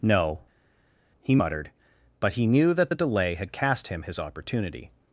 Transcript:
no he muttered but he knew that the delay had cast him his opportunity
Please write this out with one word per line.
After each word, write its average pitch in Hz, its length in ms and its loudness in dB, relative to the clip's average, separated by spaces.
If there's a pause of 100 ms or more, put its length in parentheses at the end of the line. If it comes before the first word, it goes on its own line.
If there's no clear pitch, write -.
no 87 360 2 (840)
he 131 140 2
muttered 78 380 0 (500)
but 98 120 0
he 117 120 0
knew 147 260 4
that 175 180 2
the 170 60 0
delay 104 440 0
had 90 180 -8
cast 135 340 -2
him 82 160 -6
his 90 160 -8
opportunity 80 720 -6 (220)